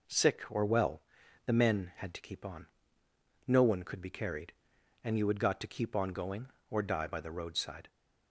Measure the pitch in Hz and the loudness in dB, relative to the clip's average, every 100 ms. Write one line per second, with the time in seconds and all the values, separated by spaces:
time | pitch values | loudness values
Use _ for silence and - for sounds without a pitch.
0 | _ - 160 - - 107 104 113 92 78 | _ 2 2 2 -4 0 4 4 2 -2
1 | _ _ - _ - 117 120 104 90 - | _ _ -20 _ 2 6 6 4 -2 -8
2 | 92 - - 95 101 82 82 _ _ _ | -10 -10 -12 -12 -10 -12 -16 _ _ _
3 | _ _ _ _ - 127 123 92 87 95 | _ _ _ _ 4 6 6 4 -4 -8
4 | 90 - 101 76 82 _ _ _ _ _ | -10 -6 -6 -6 -10 _ _ _ _ _
5 | 117 110 104 104 107 98 - - 113 104 | -2 0 2 2 0 0 -8 -6 -2 -2
6 | 95 92 92 101 131 _ _ 107 101 82 | -2 -4 -6 -6 -10 _ _ -4 -2 -2
7 | 78 82 80 85 85 82 - 80 - _ | -2 -6 -6 -8 -6 -6 -8 -12 -18 _
8 | _ _ _ | _ _ _